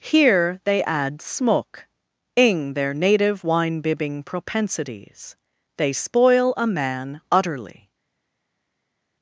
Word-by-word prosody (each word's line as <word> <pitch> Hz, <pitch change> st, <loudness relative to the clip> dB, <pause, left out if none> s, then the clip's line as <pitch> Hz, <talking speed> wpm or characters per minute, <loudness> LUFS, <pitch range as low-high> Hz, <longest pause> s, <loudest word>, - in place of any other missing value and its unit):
Here 190 Hz, -, +4 dB
they 200 Hz, 0 st, +1 dB
add 145 Hz, -2 st, -3 dB
smok 240 Hz, +7 st, -2 dB, 0.5 s
ing 180 Hz, -, +3 dB
their 140 Hz, 0 st, -2 dB
native 200 Hz, +5 st, +1 dB
wine 165 Hz, -1 st, 0 dB
bibbing 150 Hz, -2 st, -4 dB
propensities. 170 Hz, -, -7 dB, 0.4 s
They 140 Hz, -, -1 dB
spoil 250 Hz, -, +3 dB
a 235 Hz, -, -2 dB
man 135 Hz, -, -4 dB
utterly." 160 Hz, -, -1 dB
165 Hz, 100 wpm, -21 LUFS, 145-205 Hz, 0.5 s, Here